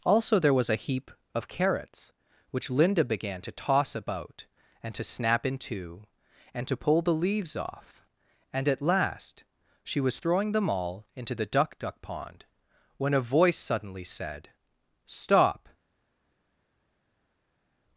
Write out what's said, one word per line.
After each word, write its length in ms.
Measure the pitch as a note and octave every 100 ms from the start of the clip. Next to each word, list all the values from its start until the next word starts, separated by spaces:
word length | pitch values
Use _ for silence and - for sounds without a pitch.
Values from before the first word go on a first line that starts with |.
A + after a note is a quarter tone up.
Also 340 | - G#3+ - G3+
there 140 | D3+
was 160 | C3 A#2+
a 60 |
heap 360 | A2 - C3 - - _
of 120 | A#2 -
carrots, 640 | - F#3+ A#2 - - - _ _ _ _
which 180 | B2 -
Linda 360 | B2+ F3+ F#3+
began 360 | B2+ G#2+ G#2 F#2
to 100 | -
toss 440 | - - C3+ C#3+
about, 500 | A2+ G#2 F#2 D#2+ - - _ _ _
and 140 | A2+
to 80 | -
snap 420 | A2 - A#2 A#2
in 120 | C3 C3+
two, 460 | - G2+ F2 E2+ G#2+ _ _ _ -
and 140 | B2 G#2
to 100 | C3
pull 240 | - D#3
the 120 | E3+
leaves 420 | D#3+ F#3 G#3+ F3
off; 480 | G2+ - - - - _ _ _ _ _
and 160 | C3+ C3+
at 140 | C3+
last 600 | D3 F#3+ A#2+ - - - _ _ _ _
she 160 | - D3
was 200 | C3 -
throwing 360 | E3 F3+ G#3+
them 180 | G#3+ F#3+
all 340 | G2 F2 F#2+ - -
into 180 | A#2+
the 120 | A2+ G#2+
duck 340 | C3+ D#3+ -
duck 200 | G#2 -
pond, 440 | - E2+ - - - _ _ _ _ _
when 160 | C#3
a 80 | C#3+
voice 380 | A#2+ C#3+ F3+ -
suddenly 460 | - A2 G2+ F#2
said, 460 | F2+ - D#2 D2+ - _ _ _ _ _
"Stop!" 640 | - - - G3 B2+ - _ _ _ _ _ _ _ _ _ _ _ _ _ _ _ _ _ _ _ _ _ _ _